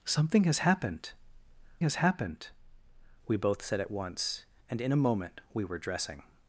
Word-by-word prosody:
Something 160 +8 +5
has 160 -3 +4
happened 175 - +1 0.7
has 150 -4 +2
happened!" 175 - 0 0.8
we 110 - +2
both 100 0 0
said 105 - -2
at 100 - -4
once, 95 -3 -3 0.2
and 120 -1 -4
in 130 +2 0
a - - +3
moment 115 -11 +1
we 110 -3 -2
were 90 -2 -6
dressing. - - -5
115 Hz, 155 wpm, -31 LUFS, 100-150 Hz, 0.8 s, Something